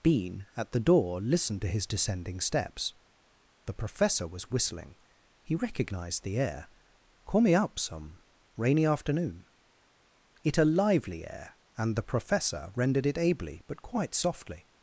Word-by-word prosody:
Bean, 100 - 0
at 115 -3 -7
the 125 - -1
door, 115 - +3
listened 115 - +4
to 105 - -4
his 100 +1 +1
descending 95 -4 0
steps. - - 0 0.7
The - - -7
professor 120 - +2
was 90 +2 -4
whistling. 125 -3 0 0.5
He 160 - -3
recognized 95 - -2
the 100 +3 -6
air, 135 - -4 0.6
"Call 205 - +1
Me 180 -8 +5
Up 200 +4 0
Some 80 +2 -2 0.3
Rainy 135 +8 +2
Afternoon." 150 - -2 1.0
It 155 - 0
a 160 - +5
lively 160 - +1
air - - -15 0.2
and 110 0 -2
the 115 - -3
professor 85 - 0
rendered 135 +2 +1
it 145 +2 -1
ably 165 - -2
but - - -12
quite - - -4
softly. - - 0
115 Hz, 145 wpm, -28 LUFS, -, 1.0 s, Me